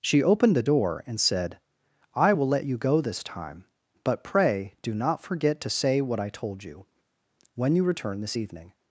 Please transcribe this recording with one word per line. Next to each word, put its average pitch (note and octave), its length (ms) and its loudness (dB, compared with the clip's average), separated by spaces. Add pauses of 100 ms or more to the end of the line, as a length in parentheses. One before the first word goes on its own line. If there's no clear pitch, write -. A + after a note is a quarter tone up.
She C#3+ 220 2
opened G#3+ 320 6
the A#2+ 80 2
door, A2+ 440 2
and A2+ 140 -8
said, F2+ 400 -2 (560)
"I E3 160 4
will C#3+ 180 2
let C#3 180 0
you C3 120 -2
go C#3 240 2
this A2+ 220 -6
time; E2 400 -12 (400)
but B2 180 0
pray G#2 520 0 (100)
do A2+ 100 -4
not C3+ 300 -2
forget D3+ 380 -2
to C#3 80 -6
say C#3 320 0
what A#2+ 180 -2
I G2+ 100 -4
told G2+ 340 -8
you, E2+ 220 -16 (680)
when C3+ 220 2
you F#3 80 2
return A#2 360 -4
this G#2+ 180 -6
evening." F2 360 -8 (180)